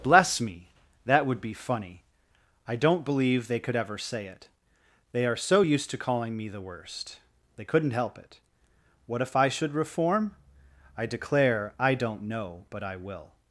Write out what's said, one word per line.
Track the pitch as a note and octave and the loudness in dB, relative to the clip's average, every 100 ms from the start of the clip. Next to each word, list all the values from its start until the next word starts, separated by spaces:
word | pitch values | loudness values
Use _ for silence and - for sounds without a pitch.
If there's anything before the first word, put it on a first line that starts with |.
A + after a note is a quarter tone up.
Bless | C3 F3 F3+ - | 8 8 8 -2
me! | A2+ F2 - _ _ _ | -4 -6 -20 _ _ _
that | A#2 C#3+ C#3 | 2 2 4
would | B2+ | -4
be | A#2 | -6
funny; | G#2 - A#2+ F#2 F2+ _ _ _ _ _ _ - | -10 -4 -4 -6 -16 _ _ _ _ _ _ -8
I | |
don't | A#2 D3 F3 | 2 2 2
believe | C3+ C#3 B2+ B2+ A2+ | 0 0 2 2 0
they | A#2 | -4
could | - | -2
ever | A#2+ G#2 G#2 | -2 -4 -8
say | - A#2 | -8 -8
it; | G2 F#2 - _ _ _ _ _ _ | -10 -16 -20 _ _ _ _ _ _
they | B2 B2 | 0 0
are | |
so | A2+ - F#3+ | 0 4 6
used | F3 C#3+ - | 6 2 0
to | - | -6
calling | - A#2+ A2+ A2 | -2 -2 -2 -6
me | G#2+ | -8
the | G2+ | -10
worst, | F#2+ E2+ - - - - _ _ _ - | -12 -14 -14 -14 -14 -16 _ _ _ -16
they | |
couldn't | G#2+ E3 D3 | 0 0 2
help | A#2 A2+ - | -2 -4 -6
it. | - - _ _ _ _ _ _ - | -20 -20 _ _ _ _ _ _ -8
What | A#2+ | -4
if | B2+ | 0
I | C3+ C3+ | 4 4
should | - D#3 | 2 -2
reform? | D3 D3 - E3 G#3 G#3+ - _ - - _ - - | -2 -2 0 0 2 0 -6 _ -20 -20 _ -18 -8
I | |
declare | A2+ A2+ - C#3+ C3+ A2 G#2 - | -4 -4 0 4 4 2 -2 0
I | C3 | 2
don't | C3 A#2 G#2+ | 2 -2 -4
know | G#2 A2+ F#2+ F2 G2 | -6 -6 -6 -12 -12
but | G#2 | -8
I | G2 F#2+ | -8 -8
will." | F#2 F2+ D2+ _ _ | -10 -12 -14 _ _